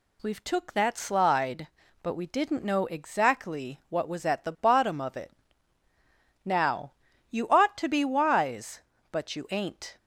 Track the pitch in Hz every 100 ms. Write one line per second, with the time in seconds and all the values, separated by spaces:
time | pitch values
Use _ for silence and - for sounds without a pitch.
0 | _ _ 214 214 - 359 349 214 220 -
1 | - 196 180 135 131 127 156 _ _ _
2 | 175 165 175 262 311 285 208 196 185 160
3 | - 202 226 262 190 151 127 139 _ 170
4 | 156 175 165 139 165 160 226 254 240 151
5 | 131 127 - _ _ _ _ _ _ _
6 | _ _ _ _ 185 185 156 120 143 _
7 | _ _ _ 226 233 320 415 - 311 294
8 | 277 262 311 226 143 113 - - _ _
9 | _ 160 - 151 - 202 190 - - -